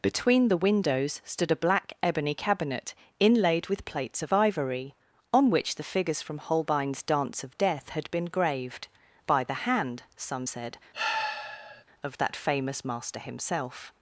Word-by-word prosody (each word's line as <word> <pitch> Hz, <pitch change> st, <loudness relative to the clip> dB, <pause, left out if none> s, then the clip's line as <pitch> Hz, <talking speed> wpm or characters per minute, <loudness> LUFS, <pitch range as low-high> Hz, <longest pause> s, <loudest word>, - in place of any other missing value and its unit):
Between 245 Hz, -, +4 dB
the 190 Hz, -5 st, +4 dB
windows 160 Hz, -8 st, +2 dB
stood 175 Hz, -2 st, -2 dB
a 160 Hz, -, +2 dB
black 190 Hz, +4 st, +2 dB
ebony 155 Hz, -4 st, +1 dB
cabinet, 160 Hz, -, -2 dB, 0.2 s
inlaid 195 Hz, -6 st, +5 dB
with 200 Hz, -, -2 dB
plates 140 Hz, 0 st, -4 dB
of 155 Hz, -, -3 dB
ivory, 140 Hz, -10 st, +1 dB, 0.4 s
on 255 Hz, +1 st, +7 dB
which -, -, +2 dB
the 150 Hz, -, -8 dB
figures 170 Hz, -3 st, -1 dB
from 150 Hz, -1 st, -9 dB
Holbein's 150 Hz, -4 st, 0 dB
Dance 145 Hz, -5 st, -1 dB
of 130 Hz, 0 st, -13 dB
Death 180 Hz, -9 st, +1 dB
had 155 Hz, -1 st, -6 dB
been 170 Hz, 0 st, -2 dB
graved, 160 Hz, -9 st, -2 dB, 0.4 s
by 140 Hz, -4 st, +4 dB
the 240 Hz, -, -4 dB
hand, 130 Hz, -, 0 dB
some 130 Hz, -2 st, -6 dB
said, 120 Hz, -1 st, -7 dB, 1.2 s
of -, -, -8 dB
that -, -, 0 dB
famous 135 Hz, -2 st, -2 dB
master 120 Hz, -2 st, -5 dB
himself. -, -, -5 dB
155 Hz, 150 wpm, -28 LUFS, 135-185 Hz, 1.2 s, on